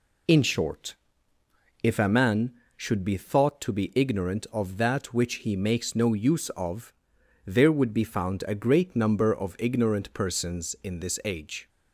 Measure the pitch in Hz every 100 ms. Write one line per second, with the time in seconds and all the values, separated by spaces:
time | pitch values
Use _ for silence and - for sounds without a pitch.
0 | _ _ - 160 117 - 78 - - -
1 | _ _ _ _ _ _ _ _ 113 107
2 | 101 117 127 104 120 - _ _ - 107
3 | 92 95 - 139 143 - - 101 95 127
4 | 135 101 90 104 - 113 95 95 117 139
5 | - 120 117 - 110 98 104 120 - 113
6 | 117 107 120 165 - - 87 101 - _
7 | _ _ _ _ - 98 151 151 123 107
8 | 107 104 92 95 - 107 117 151 185 117
9 | 110 104 110 - 95 - 120 127 113 104
10 | - - 98 - 87 87 82 - 98 87
11 | 90 - 107 85 76 - - _ _